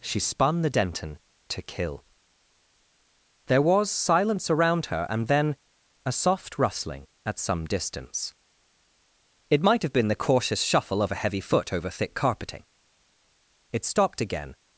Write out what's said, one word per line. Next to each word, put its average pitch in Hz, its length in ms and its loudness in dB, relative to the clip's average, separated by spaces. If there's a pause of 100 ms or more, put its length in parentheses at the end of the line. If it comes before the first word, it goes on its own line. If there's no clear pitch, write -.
She - 180 -4
spun 156 420 0
the 160 80 0
Denton 90 520 -2 (300)
to - 120 -6
kill. 76 420 -6 (1400)
There 131 140 4
was 190 300 4
silence 202 580 2
around 165 380 2
her 82 220 -2
and 113 180 -2
then 147 280 4 (500)
a 131 60 0
soft - 460 -2
rustling 76 480 -2 (200)
at 107 120 -4
some 85 280 -2
distance. - 680 -6 (1160)
It 147 120 4
might 214 220 4
have 147 100 -4
been 117 140 4
the 107 80 2
cautious - 480 0
shuffle 104 400 2
of 95 80 -2
a 95 40 -2
heavy 98 260 -2
foot - 320 0
over 87 160 -2
thick - 240 -6
carpeting. - 500 -4 (1080)
It 117 120 -4
stopped - 360 0
again. 76 340 -6 (220)